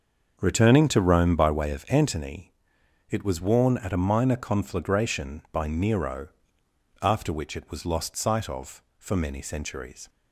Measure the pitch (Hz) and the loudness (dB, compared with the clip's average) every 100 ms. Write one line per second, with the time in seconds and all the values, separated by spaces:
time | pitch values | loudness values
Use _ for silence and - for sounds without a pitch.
0 | _ _ _ _ 95 - 113 135 151 - | _ _ _ _ -2 4 6 8 6 4
1 | 90 85 87 80 78 76 76 73 - 139 | 4 4 4 4 2 2 -4 -6 0 0
2 | 147 - 69 78 - _ _ _ _ _ | 2 -2 -8 -12 -16 _ _ _ _ _
3 | _ 107 98 85 92 120 127 123 92 90 | _ -6 -4 -2 0 2 2 0 -2 -2
4 | 92 107 131 120 - 101 - 90 80 98 | 0 2 2 -2 -2 -4 -2 -6 -2 0
5 | 117 - 69 78 _ 80 78 80 101 107 | 0 -4 -8 -14 _ -4 -2 -2 0 0
6 | 69 67 69 _ _ _ _ _ _ _ | -2 -8 -14 _ _ _ _ _ _ _
7 | 92 107 - 78 73 82 - 76 85 82 | 0 0 -2 -6 -6 -10 -12 -10 -4 -4
8 | - - 117 110 - 65 - - _ _ | -4 -4 -2 -2 -4 -10 -12 -20 _ _
9 | - 95 76 69 - 78 73 69 64 - | -4 -2 -2 -6 -10 -8 -8 -10 -14 -16
10 | - _ _ | -20 _ _